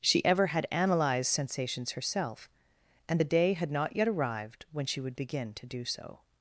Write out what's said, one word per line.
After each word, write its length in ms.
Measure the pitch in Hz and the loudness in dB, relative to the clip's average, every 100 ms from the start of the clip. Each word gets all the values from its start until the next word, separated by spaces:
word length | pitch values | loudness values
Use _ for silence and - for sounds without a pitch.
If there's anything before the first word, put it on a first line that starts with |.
She 240 | - - | 2 4
ever 220 | - 185 190 | 4 4 4
had 180 | 160 - | 2 0
analyzed 600 | 160 190 175 147 127 127 | 0 2 4 4 2 0
sensations 600 | - 135 - 127 - 123 | -2 -2 -4 -4 -4 -6
herself, 580 | - - 202 139 110 - _ _ _ _ _ - | -6 -4 -2 -2 -6 -16 _ _ _ _ _ -2
and 120 | 165 | 0
the 80 | |
day 300 | 151 165 175 | 4 6 4
had 160 | 175 165 | 2 0
not 260 | 143 151 - | 0 0 0
yet 100 | 220 | 0
arrived 600 | 190 127 113 107 - - | 2 0 -2 -8 -12 -10
when 140 | 151 | -6
she 160 | 135 - | -4 -2
would 140 | 131 | -4
begin 400 | 127 131 143 113 | -6 -6 -4 -6
to 120 | 107 127 | -10 -10
do 180 | 127 | -8
so. 360 | 120 - - - _ _ | -6 -8 -10 -16 _ _